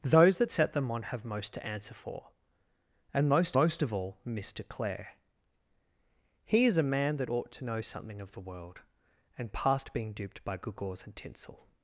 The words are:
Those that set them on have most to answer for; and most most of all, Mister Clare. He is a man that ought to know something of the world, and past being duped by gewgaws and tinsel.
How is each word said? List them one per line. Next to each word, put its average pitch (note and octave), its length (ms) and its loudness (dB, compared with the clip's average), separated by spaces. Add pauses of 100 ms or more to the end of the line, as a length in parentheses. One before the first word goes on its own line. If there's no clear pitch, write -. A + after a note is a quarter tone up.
Those D#3+ 360 8
that - 120 2
set - 220 2
them C3+ 200 -2
on A2+ 120 -4
have A2+ 220 -8
most G#2 280 -4
to - 120 -8
answer G#2+ 280 -6
for; - 380 -10 (800)
and C#3+ 140 4
most E3 300 4
most D#3+ 320 4
of A2+ 100 0
all, F#2+ 320 -4
Mister A2 380 -4
Clare. - 560 -6 (1300)
He A#3 200 4
is G3 140 6
a D3+ 40 4
man C#3 340 2
that C3+ 120 -2
ought A#2+ 240 -2
to - 120 -10
know A2+ 180 -2
something G#2 400 -8
of F#2+ 80 -12
the G2+ 100 -12
world, F2+ 400 -12 (560)
and A#2+ 160 -6
past - 400 0
being A2 200 -4
duped G#2 300 -8
by G2 140 -4
gewgaws G2 480 -8
and G#2 100 -14
tinsel. - 540 -14 (160)